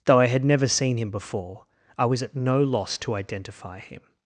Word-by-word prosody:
Though 125 - +8
I 125 - +6
had 130 +2 +1
never 140 -1 +4
seen 125 +1 +2
him 115 -3 -4
before, 95 -2 -9 0.3
I 125 - +2
was 130 +2 0
at 140 - -11
no 130 +1 +1
loss 125 -9 -1
to 115 - -4
identify 100 0 -10
him. - - -17
125 Hz, 210 wpm, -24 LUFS, 105-130 Hz, 0.3 s, Though